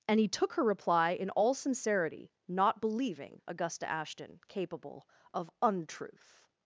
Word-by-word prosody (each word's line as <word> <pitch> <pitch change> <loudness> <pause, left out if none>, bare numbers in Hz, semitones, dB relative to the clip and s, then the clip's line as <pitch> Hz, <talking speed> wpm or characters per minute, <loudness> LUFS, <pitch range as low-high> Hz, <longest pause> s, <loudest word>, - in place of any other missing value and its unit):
and 215 0 +5
he 215 - +5
took 385 - 0
her 340 - +2
reply 175 -6 +4
in 190 +1 -3
all 215 +7 +4
sincerity, 230 - -1 0.2
not 190 +4 +3
believing 220 - -3
Augusta 175 -2 -4
Ashton 155 -1 -6
capable 165 -7 -8 0.3
of 180 -2 -5
untruth. 180 - -2
190 Hz, 135 wpm, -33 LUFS, 165-220 Hz, 0.3 s, and